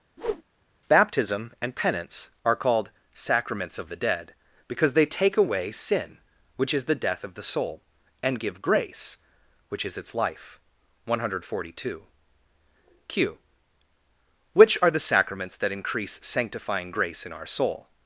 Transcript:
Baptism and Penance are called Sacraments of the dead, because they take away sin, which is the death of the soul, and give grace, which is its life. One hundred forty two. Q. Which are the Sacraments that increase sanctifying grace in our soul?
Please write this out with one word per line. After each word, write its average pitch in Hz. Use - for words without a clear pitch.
Baptism 120
and 127
Penance 92
are 117
called 113
Sacraments 117
of 85
the 85
dead, 87
because 127
they 151
take 196
away 104
sin, 110
which 135
is 131
the 151
death 95
of 95
the 104
soul, 92
and 131
give 98
grace, -
which -
is 92
its -
life. 104
One 113
hundred 98
forty 87
two. 90
Q. 127
Which 214
are 180
the 151
Sacraments 95
that 101
increase 98
sanctifying 104
grace 87
in 85
our 80
soul? -